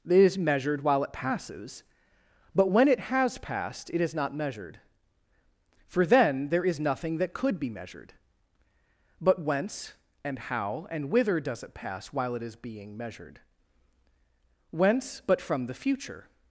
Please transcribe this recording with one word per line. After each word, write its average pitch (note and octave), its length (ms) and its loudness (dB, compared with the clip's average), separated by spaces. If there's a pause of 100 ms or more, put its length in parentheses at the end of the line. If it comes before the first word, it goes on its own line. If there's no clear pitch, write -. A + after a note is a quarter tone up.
It E3 80 2
is F#3+ 240 8
measured D3 460 0
while C#3 200 4
it - 100 -6
passes, - 720 -8 (720)
but G3 160 4
when A#3 160 8
it C#4 120 4
has C4 380 0
passed - 560 -6
it E3+ 80 0
is D#3 140 -2
not C#3 200 -4
measured; A#2+ 440 -6 (1080)
for F3+ 180 2
then D3+ 440 4
there E3+ 160 2
is E3 140 0
nothing D3+ 380 -2
that F3+ 160 -2
could B3+ 260 -2
be C3+ 100 -4
measured. F2+ 440 -12 (1040)
But F3+ 220 4
whence, D3 520 -4 (300)
and C3+ 160 -6
how, A#2+ 500 -4
and D3 220 -6
whither G#3 280 2
does B2+ 240 -6
it - 100 -16
pass F#2+ 340 -8
while B2+ 280 -2
it A#2 60 -6
is A2+ 140 -10
being G#2 420 -12
measured? G#2+ 440 -12 (1300)
Whence, G3 540 0
but F3+ 160 2
from B2+ 260 -2
the B2+ 60 -8
future? A#2+ 540 -4 (240)